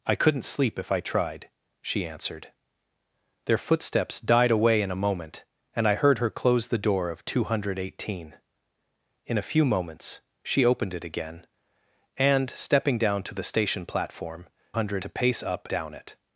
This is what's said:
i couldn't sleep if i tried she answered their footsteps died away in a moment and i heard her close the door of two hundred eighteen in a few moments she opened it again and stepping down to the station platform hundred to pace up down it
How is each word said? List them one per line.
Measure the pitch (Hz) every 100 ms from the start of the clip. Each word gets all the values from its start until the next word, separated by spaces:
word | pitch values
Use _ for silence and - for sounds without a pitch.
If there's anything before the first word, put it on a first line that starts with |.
i | -
couldn't | 107 160 147
sleep | - - 131 -
if | -
i | 95
tried | - 104 82 80 - _ _ _
she | - 107
answered | 85 78 - 80 - _ _ _ _ _ _ _ _ _
their | - 113
footsteps | - 160 - 110 92 -
died | 110 120 123
away | 110 113 110
in | 98
a | 92
moment | 101 92 80 - _ _ _
and | - 110
i |
heard | 101 143 135
her | 113
close | - 127 123 -
the | 113
door | 107 95 87
of | 82
two | - 123
hundred | 104 113 101 95
eighteen | 95 - - 92 80 - _ _ _ _ _ _ _ _
in | - 113
a | -
few | 156
moments | 143 101 85 78 - - _ _
she | - -
opened | 120 123 98
it | 87
again | 85 85 80 85 - _ _ _ _ _ _ -
and | 139 135 131
stepping | - - 143 - 120
down | 107 101
to | 95
the | 101
station | - - 107 101
platform | 85 95 85 - 82 82 85 _ _
hundred | 117 107 98
to | 90
pace | - 127 120
up | - 90 -
down | 92 80
it | 76 - - _